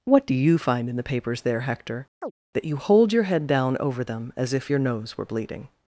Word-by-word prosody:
What 275 +1 +6
do - - 0
you 150 +6 +5
find 120 -5 -1
in 120 - -6
the 125 - -3
papers 120 -2 -4
there, 120 -1 0
Hector, 120 0 -6 0.5
that - - -3
you 150 -2 -3
hold 210 +8 +6
your 230 -1 +4
head 165 -6 -1
down 130 -2 +2
over 125 -3 -2
them 115 0 -8
as 130 +1 -2
if 135 +1 -2
your 140 -1 +1
nose 115 -4 -3
were - - -7
bleeding?" 110 0 -7
130 Hz, 235 wpm, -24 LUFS, 120-150 Hz, 0.5 s, What